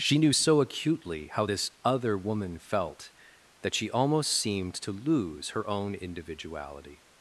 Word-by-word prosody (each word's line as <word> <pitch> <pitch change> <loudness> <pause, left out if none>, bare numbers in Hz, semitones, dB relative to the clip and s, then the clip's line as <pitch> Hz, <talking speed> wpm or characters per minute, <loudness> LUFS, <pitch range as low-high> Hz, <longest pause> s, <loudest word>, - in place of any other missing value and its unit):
She 145 0 +5
knew 150 -2 +6
so 150 +2 +7
acutely 90 - -2
how 105 -1 0
this 100 -3 0
other 120 -4 +2
woman 100 -4 -4
felt - - -4 0.5
that - - -2
she 110 - +1
almost 140 +5 +2
seemed 95 -5 +1
to 105 - -5
lose 95 - -1
her 110 - -4
own 100 -1 -3
individuality. 75 -5 -11
100 Hz, 150 wpm, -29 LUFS, 85-130 Hz, 0.5 s, so